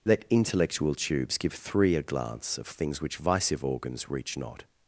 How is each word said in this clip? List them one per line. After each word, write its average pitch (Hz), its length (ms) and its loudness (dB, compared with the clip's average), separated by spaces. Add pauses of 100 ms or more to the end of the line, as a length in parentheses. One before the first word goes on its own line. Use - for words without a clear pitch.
Let 107 280 4
intellectual 90 640 2
tubes 67 420 -2
give - 160 -2
three 98 420 2
a 76 60 0
glance 58 560 -4
of 60 80 -10
things 73 360 -4
which 76 160 -6
visive 87 460 2
organs 64 460 -4
reach 67 260 -6
not. 60 300 -8 (240)